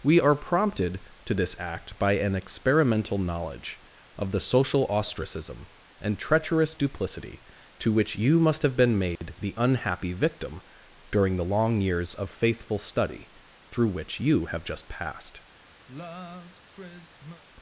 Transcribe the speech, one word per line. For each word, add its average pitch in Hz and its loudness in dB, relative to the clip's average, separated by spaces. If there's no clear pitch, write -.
We 165 6
are 143 6
prompted 135 0
to - -2
this 92 0
act 85 -10
by 101 4
an 98 2
experimental 110 2
knowledge 85 -6
of 95 -4
the 95 0
social 135 2
ostracism 80 -4
and 104 -2
treacherous 160 2
duplicity - -4
to 113 2
which 107 2
you 139 4
must 160 4
have 135 2
been 120 6
made 85 -2
the 101 -4
unhappy 110 0
victim 90 -4
during 95 4
the 90 0
long 107 2
years 87 0
of 98 -6
faithful 113 -2
study - -4
through 117 2
which 101 -6
you 110 2
have 82 -6
just - -8
passed. - -10